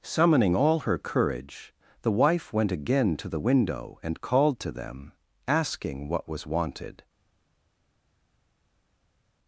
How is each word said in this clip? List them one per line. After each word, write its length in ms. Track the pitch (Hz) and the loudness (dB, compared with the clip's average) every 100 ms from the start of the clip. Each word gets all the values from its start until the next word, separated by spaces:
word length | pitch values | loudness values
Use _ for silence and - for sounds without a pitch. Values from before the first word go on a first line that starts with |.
Summoning 540 | - - 170 147 98 | -6 2 6 6 6
all 240 | 90 147 160 | 4 4 2
her 180 | 120 87 | 0 -2
courage, 760 | - 135 85 64 67 - - _ _ _ | 0 0 2 0 -8 -16 -20 _ _ _
the 100 | 117 | -2
wife 400 | 104 143 170 - | 2 2 2 -2
went 200 | 107 107 | -2 0
again 460 | 82 71 135 110 76 | -2 0 2 2 0
to 120 | 92 | -4
the 100 | 82 | -2
window 600 | 90 135 110 62 55 50 | 2 2 2 -4 -8 -10
and 200 | 82 82 | -8 -6
called 380 | - 127 147 123 | 0 2 2 0
to 100 | 87 | -6
them, 400 | 60 57 65 73 _ _ _ - | -6 -10 -10 -14 _ _ _ -2
asking 600 | 156 156 - 85 69 73 | -2 -2 -6 -6 -6 -4
what 200 | 82 - | -4 -4
was 200 | 78 76 | -8 -4
wanted. 560 | 82 80 - 53 50 _ _ _ _ _ _ _ _ _ _ _ _ _ _ _ _ _ _ _ _ _ _ _ _ | -2 -2 -6 -14 -14 _ _ _ _ _ _ _ _ _ _ _ _ _ _ _ _ _ _ _ _ _ _ _ _